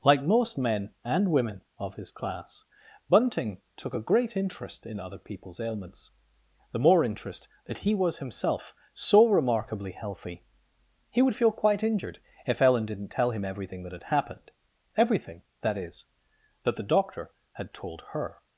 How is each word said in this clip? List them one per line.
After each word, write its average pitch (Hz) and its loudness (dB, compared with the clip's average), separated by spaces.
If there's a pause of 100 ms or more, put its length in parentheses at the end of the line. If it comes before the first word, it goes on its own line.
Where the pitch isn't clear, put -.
Like 139 6
most 220 2
men 107 0 (160)
and 165 2
women 117 0 (160)
of 98 -6
his 101 -10
class, - -8 (420)
Bunting 175 2 (180)
took - -8
a 123 -2
great 226 0
interest - -6
in 104 -6
other 92 -8
people's 92 -12
ailments, 110 -6 (640)
the 113 -2
more 160 6
interest - -6 (200)
that - -8
he 208 0
was 185 0
himself - -4 (200)
so 220 8
remarkably 117 2
healthy. 92 -10 (680)
He 247 2
would 262 4
feel 226 4
quite 208 0
injured 214 -2 (260)
if 123 2
Ellen 123 4
didn't 101 -6
tell 123 0
him 104 -4
everything 95 -6
that 90 -8
had 87 -14
happened; - -4 (440)
everything, 208 0 (200)
that 107 0
is, 87 -8 (560)
that 120 -2
the 104 -8
doctor 147 -2 (220)
had 92 -10
told 82 -12
her. 139 -8 (160)